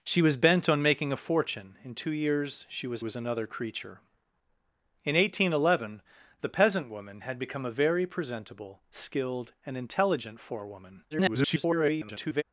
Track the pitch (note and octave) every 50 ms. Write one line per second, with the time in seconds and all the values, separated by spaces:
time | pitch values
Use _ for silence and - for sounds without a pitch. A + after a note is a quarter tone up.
0 | _ - - F3 E3 D#3 C#3+ B2 C3+ E3 F3+ F3+ - - D3+ D3 D3 D3+ D3 -
1 | D3+ C#3 C3+ - - - E3 E3 - - - A2 F#2+ F#2+ G2 - - B2+ A#2 -
2 | - D#3+ D#3 D3+ D3+ D3 D3 D3 C#3+ C#3 - - - _ - - - B2+ A#2+ A2+
3 | A#2 A2 G#2+ B2 A#2 A#2+ A#2+ A2+ A2 G#2+ - - B2 A2+ G#2+ - - G2+ F#2+ -
4 | _ _ _ _ _ _ _ _ _ _ _ _ _ _ _ _ _ _ _ _
5 | _ D3 D3 E3 G3 G#3 - - G3 F3+ D#3+ D3 D3 E3 F3+ C#3+ A#2 G#2+ G#2+ G#2
6 | _ _ - - - _ _ _ - C3 - - G3 A3 G3 F#3 C#3+ A#2 G#2+ G#2
7 | G2+ G2+ G2 G#2 - B2+ C3 B2 C3 B2 - C#3 C3 B2 A2+ B2 C#3+ D#3 E3+ F3+
8 | F3+ F3+ - F#3 D#3+ B2+ A#2+ A2+ G#2+ - A2+ F#2+ G#2 F#2+ G2 _ _ _ - -
9 | - - - C#3 C3 B2+ B2+ B2 A#2+ - _ _ _ C#3+ C3 B2+ B2+ A#2 - -
10 | G3 G3 F3 C3+ A#2 A2+ A2 - - - A#2+ G#2+ G#2 G2+ G2+ F#2+ F#2+ F#2 F#2+ F#2
11 | _ _ D3+ D#3 F#3+ F#3 - A#2+ C#3+ - - D3 - E3+ E3+ E3 D#3 D#3 D#3 D#3
12 | D3 G#2 G#2+ G#2 - D#3 D3+ D3 D3+ _